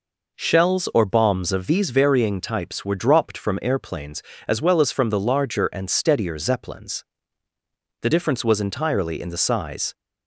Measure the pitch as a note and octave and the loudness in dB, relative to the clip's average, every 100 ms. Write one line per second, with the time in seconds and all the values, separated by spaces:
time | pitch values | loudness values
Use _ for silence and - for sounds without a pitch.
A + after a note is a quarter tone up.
0 | _ _ _ - - E3 F3+ F#3 - A2+ | _ _ _ -10 2 4 4 0 0 2
1 | G#2 A2+ A2 F#2 F2 F#2+ F#2 F3+ F3+ B2+ | 2 4 4 2 0 -2 0 0 2 2
2 | C#3+ C3+ A2 G2 - A2 F2 - G2+ G2 | 4 4 2 -2 -4 -6 -6 -8 -4 0
3 | A#2 D#3 - - - F#2+ B2 C3 - D#2+ | 4 4 2 -6 -4 -2 -2 -2 -4 -10
4 | D2 D2 - - - A2 D#3+ F3 C#3+ - | -8 -12 -16 -12 -4 0 2 2 2 2
5 | A#2+ G2+ G#2 C#3 C#3 - F#2 F#2+ F#2+ - | 0 0 0 0 0 0 -2 -2 -4 -2
6 | - C#3 F2+ D#2 F2+ B2+ - - - - | 2 2 0 -4 -2 -2 -4 -14 -12 -12
7 | _ _ _ _ _ _ _ _ _ _ | _ _ _ _ _ _ _ _ _ _
8 | B2 E3 E3 B2+ A2+ G#2 G2+ A#2+ D#3 A#2 | 0 0 0 -2 0 2 0 -2 -2 0
9 | E2 E2 F2 E2+ - A2+ D#2 C#2+ - - | -2 -4 -6 -4 -2 -2 -4 -8 -8 -10
10 | _ _ | _ _